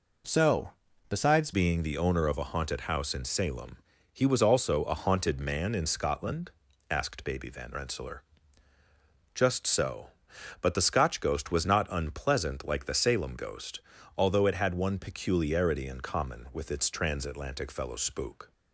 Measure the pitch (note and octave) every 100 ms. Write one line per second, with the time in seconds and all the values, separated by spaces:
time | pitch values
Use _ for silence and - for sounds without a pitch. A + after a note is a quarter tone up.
0 | _ _ - D#3+ D#3 F#2+ - _ _ _
1 | _ - D3 D#3+ D#3 G2 F2+ E2+ D#2+ C#2+
2 | F2 E2+ D2+ D2 C#2+ E2 D#2 - - D2+
3 | C#2+ C#2 B1+ - F2 B1 A#1+ A#1+ _ _
4 | _ - C3+ B2+ G#2+ B2+ - D2+ D2 D2+
5 | - F#2+ E2+ C2+ C#2 D2 F#2 A2 D#2+ -
6 | D2 C#2 G#2 D3+ F3 _ _ _ _ D2+
7 | - - - C2 B1+ A#1 A#1+ C#2+ C2+ -
8 | B1 - _ _ _ _ _ _ _ _
9 | _ _ _ - B2+ - - - C2+ A1+
10 | - _ _ - - - E2+ - - B2+
11 | D#3 - D#2 C#2+ - E2+ F2+ G2+ G2+ F2+
12 | D2+ - - C#3 D#2+ C2 D2 D2 - -
13 | A#2+ A#2 C2+ B1 G#1+ G1+ - - _ -
14 | - - F#2+ G2+ G2+ F#2 G2 F2+ F#2+ G2
15 | - - - F2+ D2+ E2 F2 C#2+ C2 C2
16 | - E2+ C2+ A#1 A#1+ D2 D2 D2 - -
17 | D#2+ C#2+ C2 C#2 C#2 C2 C#2 - B1+ A#1
18 | - - B1 - - _ _